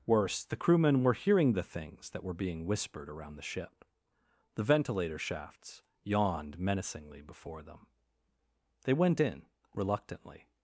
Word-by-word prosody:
Worse, 110 -5 +3
the - - -6
crewmen 155 -6 +5
were 125 -1 +6
hearing 170 - +4
the 90 -4 -1
things 80 -3 -11
that - - -10
were 90 - -5
being 85 -2 -5
whispered 100 -7 -4
around 75 -1 -12
the 70 - -15
ship. - - -8 0.7
The - - -2
ventilator 95 - +2
shafts - - -8 0.2
yawned 95 -8 0
menacingly 85 -6 -4
before 80 +2 -14
them; 75 - -20 1.0
they 130 - +4
went 170 +1 +4
in 155 - +1 0.3
reluctantly. 100 +1 -5
95 Hz, 140 wpm, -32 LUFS, 80-125 Hz, 1.0 s, were